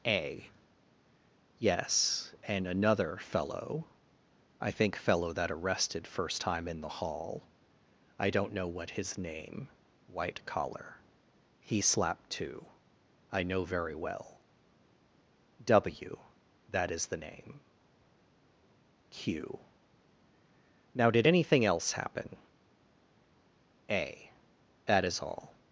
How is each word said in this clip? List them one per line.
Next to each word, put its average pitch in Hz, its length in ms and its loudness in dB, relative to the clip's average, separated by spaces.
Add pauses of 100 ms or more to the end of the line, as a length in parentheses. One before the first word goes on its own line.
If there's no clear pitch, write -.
A. 92 440 0 (1080)
"Yes, - 760 0 (140)
and 95 180 -2
another 95 520 2
fellow, - 720 -4 (720)
I 107 120 -2
think 104 240 2
fellow 87 380 2
that 85 180 0
arrested 85 560 -2
first - 340 -4
time 87 280 -2
in 82 120 -6
the 78 160 -8
hall, - 540 -6 (680)
I 98 120 2
don't 101 240 0
know 92 140 -2
what 85 240 -8
his - 260 -6
name, 82 500 -8 (380)
white - 400 -6
collar, - 560 -6 (580)
he 107 220 -2
slapped - 480 0
too. 67 360 -8 (640)
I 95 120 0
know 92 220 0
very 85 300 -2
well - 480 -8 (1200)
W, - 540 4 (480)
that 90 240 -2
is 82 180 -4
the 85 100 -4
name." 110 420 -14 (1500)
Q. - 560 -6 (1300)
"Now, 117 160 6
did 113 180 8
anything 156 400 6
else 87 280 2
happen?" - 440 -8 (1500)
A. 85 420 -4 (540)
"That 98 180 6
is 90 200 -2
all." - 340 -10 (140)